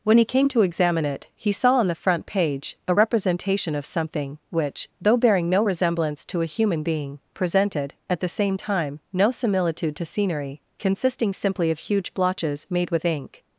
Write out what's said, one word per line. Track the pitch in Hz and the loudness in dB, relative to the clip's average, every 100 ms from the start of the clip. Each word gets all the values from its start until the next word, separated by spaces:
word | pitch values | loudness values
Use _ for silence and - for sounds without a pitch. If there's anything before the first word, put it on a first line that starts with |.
When | 214 233 | 6 4
he | |
came | 226 254 277 | 6 2 2
to | 240 | 4
examine | 190 - 175 170 | 2 2 2 2
it, | 147 139 - | -2 -4 -10
he | _ 208 | _ -4
saw | 196 247 | 2 2
on | 262 190 | 4 2
the | |
front | 165 196 175 | 0 0 0
page | - 202 160 139 - - - | -2 0 0 -2 -6 -8 0
a | |
representation | 180 214 220 196 175 196 202 - | 2 2 2 0 -2 0 -2 0
of | 147 | -4
something, | - 170 160 156 139 147 _ | -2 -4 -4 -4 -6 -10 _
which, | 165 147 - - _ | -2 -2 -6 -12 _
though | 196 240 | 0 4
bearing | 233 196 170 | 4 4 2
no | 185 | 2
resemblance | 220 175 170 170 156 147 - | 2 0 0 0 -2 -4 -6
to | 170 | -4
a | 165 | -2
human | - 220 160 | 0 0 0
being, | 156 156 139 139 _ | -2 -2 -4 -10 _
presented, | - 175 190 202 160 139 _ - | -4 0 2 0 -2 -6 _ -6
at | 180 | -2
the | 175 | -2
same | - 202 190 | -2 -2 -2
time, | - 196 147 147 _ | -2 -2 -4 -8 _
no | 180 214 | 0 2
similitude | 254 220 190 175 160 160 | 2 0 2 0 0 -4
to | 147 | -4
scenery; | 170 - 202 151 139 143 _ _ | -6 -2 -2 -2 -6 -10 _ _
consisting | 196 196 262 - 208 | -2 0 0 0 -4
simply | 190 202 190 165 | -2 -4 0 -2
of | 156 | -2
huge | - 202 - | -2 -2 -2
blotches | - 185 185 156 147 - | -2 -2 0 -4 -6 -4
made | 175 175 | -2 0
with | 165 | 0
ink. | 175 151 131 - _ | 0 -2 -8 -18 _